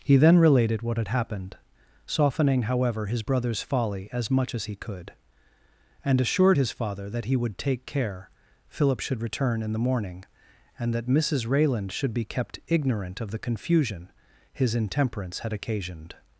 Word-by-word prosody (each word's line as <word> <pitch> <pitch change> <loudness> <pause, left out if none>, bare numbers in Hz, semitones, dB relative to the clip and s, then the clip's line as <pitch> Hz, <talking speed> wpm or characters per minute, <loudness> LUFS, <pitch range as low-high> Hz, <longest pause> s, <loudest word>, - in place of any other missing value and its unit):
He 140 -1 +7
then 160 +5 +9
related 120 -9 +5
what 115 0 -3
had 110 -4 -2
happened, 105 -6 -3 0.5
softening 140 -3 +2
however 120 -2 0
his 115 +3 -2
brother's 120 -1 -1
folly 105 -7 -2
as 120 -3 -3
much 130 -1 +1
as 115 -3 -3
he 105 -2 -6
could; 95 -4 -10 0.9
and 130 -2 +4
assured 185 +8 +5
his 135 -6 +2
father 100 -3 -5
that 120 +3 -5
he 130 - +1
would 120 -6 -2
take 130 -2 -2
care 100 -10 -4 0.4
Philip 140 -4 +1
should 130 -4 -3
return 115 0 -1
in 110 0 -3
the 110 +2 -1
morning, 100 -8 -2 0.5
and 120 0 -1
that 115 +1 -3
Missus 140 -3 +2
Rayland 130 -8 +1
should 130 +3 -2
be 115 -1 -2
kept 125 +3 -5
ignorant 120 - -1
of 110 -3 -5
the 110 - -5
confusion 115 - -1 0.4
his 125 -4 0
intemperance 110 -5 -1
had 115 -1 -5
occasioned. 95 -6 -6
115 Hz, 170 wpm, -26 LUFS, 105-130 Hz, 0.9 s, then